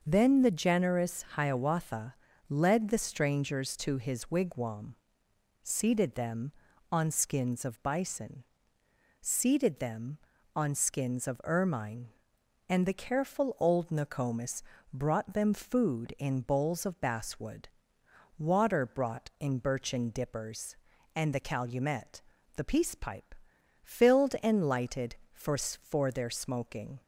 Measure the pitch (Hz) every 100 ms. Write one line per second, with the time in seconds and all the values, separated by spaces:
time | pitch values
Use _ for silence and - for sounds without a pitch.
0 | - 185 247 269 254 165 180 175 180 180
1 | 175 - - - 143 127 139 170 - 113
2 | 113 - _ _ _ 143 175 226 214 -
3 | - - 143 143 139 139 135 - - 135
4 | 139 123 - 170 180 127 117 104 110 -
5 | _ _ _ _ _ _ - - 214 226
6 | 165 123 117 113 131 - _ _ _ 165
7 | 156 - - 139 123 120 131 113 139 156
8 | 185 - 110 135 - _ _ _ _ _
9 | _ _ - - 240 285 233 135 123 110
10 | 120 151 _ _ _ 156 151 139 - -
11 | 127 123 135 123 - 170 190 127 107 113
12 | 120 _ _ _ _ _ - 185 185 190
13 | - 254 269 - 269 - 165 175 165 156
14 | 147 - 123 117 120 - - - - 131
15 | 147 170 - 208 214 202 - 247 214 117
16 | 120 - 139 131 120 139 151 175 202 170
17 | 131 113 - - 110 110 - _ _ _
18 | _ - _ - 156 190 220 175 123 -
19 | 120 117 - _ 143 131 139 135 - 127
20 | 120 120 123 113 110 110 - - _ _
21 | _ 160 156 135 - 135 123 123 139 131
22 | - - - _ _ - 151 294 339 -
23 | - 98 _ - - _ _ _ - -
24 | 240 262 277 - 220 214 151 123 123 -
25 | 117 - - - - 139 - - - 151
26 | 135 127 120 - - 123 117 113 113 135